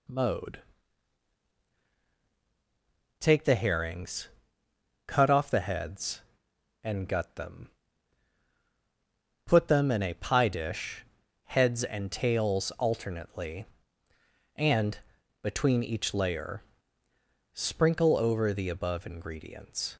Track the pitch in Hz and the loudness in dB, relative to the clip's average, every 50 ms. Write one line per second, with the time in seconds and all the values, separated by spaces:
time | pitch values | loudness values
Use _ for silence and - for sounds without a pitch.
0 | _ - 127 131 131 110 - - - - - - - _ _ _ _ _ _ _ | _ -8 -2 0 0 0 0 -2 -4 -10 -12 -14 -20 _ _ _ _ _ _ _
1 | _ _ _ _ _ _ _ _ _ _ _ _ _ _ _ _ _ _ _ _ | _ _ _ _ _ _ _ _ _ _ _ _ _ _ _ _ _ _ _ _
2 | _ _ _ _ _ _ _ _ _ _ _ _ _ _ _ _ _ _ _ _ | _ _ _ _ _ _ _ _ _ _ _ _ _ _ _ _ _ _ _ _
3 | _ _ _ _ - 160 156 151 - - 127 95 110 104 85 80 82 82 87 90 | _ _ _ _ 4 4 4 4 6 2 2 4 4 0 0 0 -2 -4 -6 -8
4 | 90 - - - - - - - _ _ _ _ _ _ _ _ _ _ _ _ | -10 -10 -10 -12 -12 -14 -20 -20 _ _ _ _ _ _ _ _ _ _ _ _
5 | _ - - - 135 135 143 143 147 - - 104 90 101 92 82 82 80 95 - | _ -2 4 4 6 6 6 2 2 2 -2 -2 0 -2 -4 -4 -4 -8 -8 -8
6 | - - - - - _ _ _ _ _ _ _ _ _ _ _ - 110 104 98 | -8 -10 -10 -10 -14 _ _ _ _ _ _ _ _ _ _ _ -6 -4 -4 -4
7 | 92 87 95 87 82 _ _ 82 80 85 90 87 - - _ _ _ _ _ _ | -2 -2 -2 -2 -4 _ _ -12 -12 -12 -12 -16 -18 -20 _ _ _ _ _ _
8 | _ _ _ _ _ _ _ _ _ _ _ _ _ _ _ _ _ _ _ _ | _ _ _ _ _ _ _ _ _ _ _ _ _ _ _ _ _ _ _ _
9 | _ _ _ _ _ _ _ _ _ - 170 170 170 - 151 143 143 139 123 101 | _ _ _ _ _ _ _ _ _ 6 6 6 6 6 2 4 4 2 2 0
10 | 98 90 85 - - - 139 123 123 107 92 85 80 80 90 - - - - - | 0 -2 -4 -6 -2 2 4 4 4 4 0 -2 -6 -6 -6 -6 -8 -10 -12 -14
11 | - _ _ _ _ _ _ _ _ - - 135 127 123 120 117 120 - - 104 | -16 _ _ _ _ _ _ _ _ -2 2 4 4 4 2 -2 -6 -6 -6 -6
12 | 98 92 - - - 120 117 113 107 104 98 98 - - - - 127 113 113 - | -6 -6 -4 -2 0 2 2 2 2 2 0 0 -2 -4 -4 -2 -2 -2 -2 -2
13 | - 101 90 85 82 - - - 87 80 80 92 101 - - _ _ _ _ _ | -4 -8 -8 -8 -10 -10 -8 -8 -8 -6 -8 -10 -12 -14 -20 _ _ _ _ _
14 | _ _ _ _ _ _ _ _ _ _ _ - 151 151 131 113 107 104 - - | _ _ _ _ _ _ _ _ _ _ _ -2 0 2 4 4 2 0 -2 -6
15 | - - - _ _ _ _ _ - 107 - - - 139 127 120 117 - 117 107 | -16 -20 -20 _ _ _ _ _ -6 -6 -2 2 2 2 4 2 0 -2 -4 -4
16 | - - - 101 95 90 85 76 - - 95 107 - _ _ _ _ _ _ _ | -4 -4 0 0 0 0 0 -4 -6 -8 -10 -12 -12 _ _ _ _ _ _ _
17 | _ _ _ _ _ _ _ _ _ _ _ - - - - - 160 160 165 - | _ _ _ _ _ _ _ _ _ _ _ -8 -8 -8 0 2 2 2 4 4
18 | 165 160 139 - 113 113 113 110 110 104 98 98 95 90 85 90 95 90 87 85 | 4 4 4 4 4 2 2 2 0 0 0 0 -2 -4 -4 -4 -4 -4 -4 -4
19 | - - 85 85 87 82 80 78 - - - - - - - - - - - | -6 -10 -12 -10 -10 -10 -10 -10 -12 -14 -14 -16 -16 -12 -10 -8 -8 -8 -8